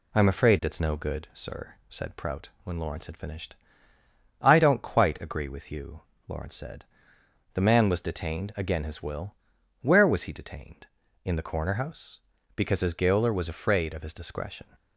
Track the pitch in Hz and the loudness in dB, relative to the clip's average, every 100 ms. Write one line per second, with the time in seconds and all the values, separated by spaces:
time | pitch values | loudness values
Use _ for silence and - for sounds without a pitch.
0 | _ 107 101 - 120 95 78 - 80 76 | _ 4 4 6 4 6 2 0 0 0
1 | 78 71 - - - - - - _ - | -2 -4 -8 -10 -8 -8 -12 -18 _ -10
2 | - - 80 69 - _ - 85 80 73 | -10 -6 -6 -6 -12 _ -8 -4 -4 -6
3 | - 78 80 80 - - _ _ _ _ | -10 -10 -10 -10 -14 -18 _ _ _ _
4 | _ _ _ _ 127 160 160 123 - - | _ _ _ _ 6 8 6 4 0 4
5 | 92 76 80 78 71 69 - 76 - 78 | 4 2 -6 -6 -6 -8 -10 -10 -10 -14
6 | _ _ - 78 - - 65 57 - _ | _ _ -10 -10 -8 -10 -10 -14 -18 _
7 | _ _ _ _ _ - 98 117 104 90 | _ _ _ _ _ 2 4 6 4 0
8 | - - 82 80 101 - 92 85 76 76 | -2 -6 -6 -4 -6 -6 -2 -2 -4 -6
9 | 78 73 98 _ _ _ _ _ 120 185 | -8 -8 -10 _ _ _ _ _ 4 6
10 | 196 98 - 76 - 73 - - - _ | 6 2 -2 -10 -12 -14 -16 -20 -20 _
11 | _ _ - 82 - 80 82 101 123 - | _ _ -2 -2 -2 -4 -2 -2 -4 -8
12 | - - _ _ _ - 104 98 90 82 | -12 -14 _ _ _ -4 0 2 0 2
13 | 90 101 117 98 82 - - 98 80 80 | 2 4 2 0 -4 -4 0 2 0 -6
14 | 80 - - - 92 - - _ _ | -10 -10 -10 -8 -10 -12 -20 _ _